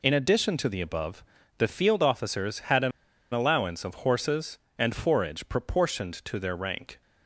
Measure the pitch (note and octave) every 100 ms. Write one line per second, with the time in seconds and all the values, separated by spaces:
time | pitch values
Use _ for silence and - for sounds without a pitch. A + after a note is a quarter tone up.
0 | C3+ C#3+ C3 G#3+ - E3 B2+ G2 E2 E2
1 | D#2 - - _ _ _ A2+ - G3 G#3+
2 | D3 A#2+ A2 G2+ G2 - - C3+ B2+ -
3 | _ _ _ A#2+ C3 D#3 F#2 E2+ - -
4 | C3 B2 - D3+ D#3+ - _ - A#2 -
5 | E3 C#3 E2 D2+ - - - F3+ F3 -
6 | F#2 - - G#2 F#2 F2 F#2+ F2+ - -
7 | _ _